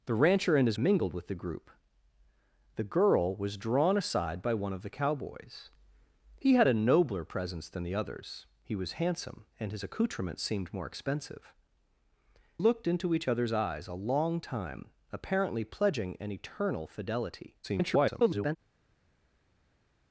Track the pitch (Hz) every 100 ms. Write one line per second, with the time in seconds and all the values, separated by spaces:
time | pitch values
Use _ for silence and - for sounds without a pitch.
0 | - 110 156 190 - 147 123 107 147 202
1 | 95 90 - 95 87 78 - _ _ _
2 | _ _ _ _ _ _ _ - 104 170
3 | 202 123 87 101 101 101 110 127 165 104
4 | - 104 85 87 120 113 98 95 101 -
5 | 143 147 87 71 120 - - - - _
6 | _ _ - - 269 247 143 113 110 160
7 | 147 95 78 98 90 85 - 87 87 98
8 | 104 - - - - _ - 101 95 -
9 | 170 170 - - - _ 104 101 98 -
10 | 226 - 90 - - 104 90 98 73 -
11 | - 147 - - - _ _ _ _ _
12 | _ _ _ _ _ - 208 233 170 175
13 | 180 160 135 120 120 110 98 76 - 90
14 | 107 139 165 170 - 117 85 - - _
15 | _ - - 190 196 110 107 - 208 135
16 | 92 - 104 98 - - 202 107 78 -
17 | 95 117 101 - - _ - 104 180 139
18 | 135 - 233 110 107 156 _ _ _ _
19 | _ _ _ _ _ _ _ _ _ _
20 | _